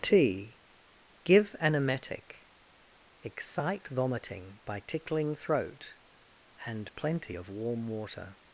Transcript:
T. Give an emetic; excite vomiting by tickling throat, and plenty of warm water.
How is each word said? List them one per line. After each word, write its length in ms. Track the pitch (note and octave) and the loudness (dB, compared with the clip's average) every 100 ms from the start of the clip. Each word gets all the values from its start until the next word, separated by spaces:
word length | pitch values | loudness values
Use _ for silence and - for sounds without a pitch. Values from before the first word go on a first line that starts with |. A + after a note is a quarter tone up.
T. 580 | - G3+ B2+ F#2+ G#2+ - - - - - - - | 8 6 6 2 -8 -16 -20 -20 -20 -20 -20 -10
Give 320 | E3+ G3 G#3 - | 6 6 6 0
an 160 | D#3 | 2
emetic; 720 | D3+ C3+ C3 - - - - - - - - - - - - | 4 2 0 -4 -10 -10 -20 -20 -20 -20 -20 -20 -20 -20 -14
excite 680 | A2 - - - D3+ G3 - | -12 -8 -4 -2 -2 -4 -4
vomiting 720 | B2+ B2+ A#2+ - F#2 F#2 G2+ | 0 0 0 -4 -10 -10 -14
by 140 | - G#2 | -8 -6
tickling 560 | - D#3 - D#3 D3+ | -4 -6 -2 0 0
throat, 580 | D3+ - D3 - - - - - - - - - - | -2 0 0 0 -8 -18 -18 -20 -20 -20 -20 -20 -12
and 300 | - A2 G#2 | -8 -6 -8
plenty 420 | - D3+ E3 - | -4 -2 -2 -4
of 160 | F2 F2+ | -10 -8
warm 380 | G2+ A#2 A#2 A2+ | -6 -4 -4 -4
water. 500 | A2 G#2+ - F2+ G2+ - | -6 -8 -10 -14 -18 -20